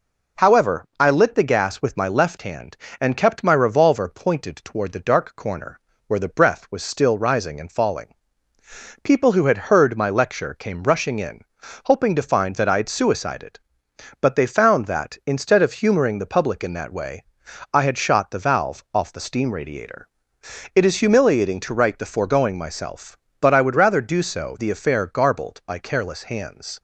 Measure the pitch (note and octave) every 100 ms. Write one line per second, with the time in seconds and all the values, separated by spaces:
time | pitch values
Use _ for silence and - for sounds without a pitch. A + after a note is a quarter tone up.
0 | _ _ _ - F#3+ A#3 A#2+ E2 - _
1 | C#3+ C#3+ A#3 - C#3 A2+ F#2+ - A#2 -
2 | F#2+ A2 E3+ - G2+ D2+ B1 - - -
3 | C3 B2+ G#3+ - F#3+ D3+ A#2+ A#2+ D#3+ A#2
4 | F2+ - F#3 D#3+ F#2+ E2 - G#2+ G2 F#2
5 | G#2 C#3 - - A2+ F2+ - - _ _
6 | _ G#2 F#2 - D#3+ E2 - F#2+ - -
7 | C3+ G#2+ A2+ C3 F2+ D2 E2+ - A2 D#2+
8 | G#1+ _ _ _ _ _ _ - - -
9 | - C#4 B3+ F#3+ C#3 G#2 - G3 C#3 A2
10 | G#2 G#2 B2 - D2+ - A2 F2 F2+ E3
11 | - A#2 D#2+ A1 _ _ - - - C4
12 | A#3 D3+ - A2 F#2+ F#2+ G2+ G2 A2 -
13 | B3 - E2+ C2 - - _ _ _ -
14 | - _ C#3 C#3 B2+ - A3+ F3 G2 E2
15 | C#2+ - - C#3 - G#3 D#3+ - G#3+ F#3+
16 | B2+ G#2 F#2+ F3+ D3 F#2 F#2+ F2 C#2 F#2
17 | C#2 C#2 _ _ - - - C#3+ C#3 B2+
18 | - A2+ G2+ G2 C3+ B2 C2+ - _ G#2
19 | E2+ - - B2 C3 F#2 D2 C#2+ A#1 -
20 | - _ _ _ - - - - F#3 F3+
21 | A3 A3+ C4 B2+ F#2+ F#2+ - A2+ A#2 -
22 | - - G2 C#3 B2 F#2 D#2 - D#2+ -
23 | - _ _ _ C#3 C3+ C3 C3+ G3+ F3+
24 | A2+ F3 E3+ - C#2 C2 A2+ F#2+ D3+ B2
25 | F#2 - C3+ A2+ C2+ - - F2+ - C#3
26 | F#2 F2+ - A2+ D#2 G1+ - -